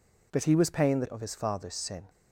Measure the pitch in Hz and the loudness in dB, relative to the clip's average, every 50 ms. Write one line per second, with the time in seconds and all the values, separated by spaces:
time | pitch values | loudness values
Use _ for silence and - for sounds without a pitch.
0 | _ _ _ _ _ _ - 143 - 160 156 160 170 156 - - 151 139 139 135 | _ _ _ _ _ _ -4 0 4 4 4 4 4 2 2 2 2 4 4 2
1 | 127 - - 110 113 104 - - - 110 104 95 98 90 - - - - 101 85 | -2 -4 -6 -10 -10 -10 -8 -4 -2 -2 -2 -2 -6 -10 -10 -8 -8 -8 -8 -10
2 | 92 98 _ _ _ _ | -12 -16 _ _ _ _